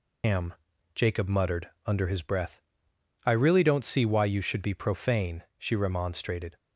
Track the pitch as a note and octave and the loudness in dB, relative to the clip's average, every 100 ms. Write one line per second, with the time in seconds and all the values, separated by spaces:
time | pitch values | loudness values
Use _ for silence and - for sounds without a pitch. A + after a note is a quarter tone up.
0 | _ _ A2+ F#2+ F2 - _ _ _ - | _ _ -2 -2 -4 -12 _ _ _ -2
1 | A2+ - F#2+ G2 F2+ E2+ - _ - G2+ | 0 0 -2 0 0 -2 -6 _ -4 -2
2 | F2+ F#2+ - F#2+ E2+ - _ _ _ _ | 0 -4 -2 -4 -4 -10 _ _ _ _
3 | _ _ - A#2 D3 F#3 D#3 C#3+ - C#3 | _ _ 0 2 4 4 4 2 2 2
4 | A2+ G#2+ G#2 G2+ - G#2+ G2+ F#2+ A2 G2 | 4 4 2 0 -2 -2 -4 -2 -2 -2
5 | - A2+ F2+ E2 - _ - G#2+ G2 F2+ | 0 0 -2 -6 -14 _ -4 0 0 0
6 | F2+ F2 - F2 E2+ _ _ | -2 -4 -4 -6 -8 _ _